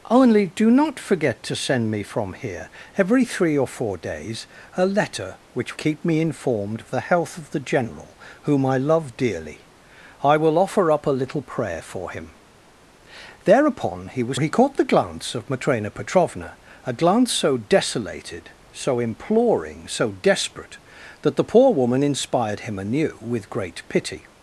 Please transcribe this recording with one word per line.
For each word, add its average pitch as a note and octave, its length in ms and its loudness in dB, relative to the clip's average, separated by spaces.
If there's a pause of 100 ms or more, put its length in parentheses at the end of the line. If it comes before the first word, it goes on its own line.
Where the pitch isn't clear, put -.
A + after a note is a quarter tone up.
Only A3 380 6
do G#3+ 240 2
not C#4 280 4
forget D3 440 0
to C#3 120 -6
send A#2 360 0
me G#2+ 100 -2
from G2 320 -6
here F2 380 -10 (260)
every G#3+ 260 4
three E3+ 320 0
or C3 120 2
four G#2 300 -6
days F2+ 500 -10 (280)
a F#3 100 2
letter D3+ 520 -2 (160)
which - 240 -6
keep D#3 300 -4
me E3 160 2
informed A2+ 640 -2
of - 100 -18
the B2+ 160 -6
health F3 300 0
of D#3 140 -16
the D#3 100 -4
general, A2+ 580 -4 (240)
whom C#3 220 2
I C3 140 2
love D3+ 360 0
dearly. E2+ 540 -4 (520)
I D3 160 6
will D#3 220 2
offer F#3 320 2
up D3+ 160 2
a C3+ 140 0
little C3+ 200 -4
prayer F2+ 400 -4
for F2 300 -10
him." E2 280 -14 (1040)
Thereupon F3 640 2
he B2 160 -2
was B2+ 140 -4
he D3+ 100 0
caught C4 280 2
the D#4+ 80 2
glance G2+ 500 0
of A2+ 140 -8
Matrena A#2 420 -2
Petrovna, G2+ 680 -2 (280)
a B2+ 80 -4
glance G3 400 2
so C#3 240 2
desolated, F#2+ 920 -2 (200)
so C3 260 -2
imploring, A2+ 920 -2
so A2+ 240 -2
desperate, - 640 -2 (440)
that D3 140 0
the - 140 0
poor B3 240 6
woman B2+ 280 2
inspired B2 600 -2
him G#2 180 -8
anew A#2+ 400 -2
with A#2 300 -6
great F#2+ 400 -8
pity. - 360 -4 (160)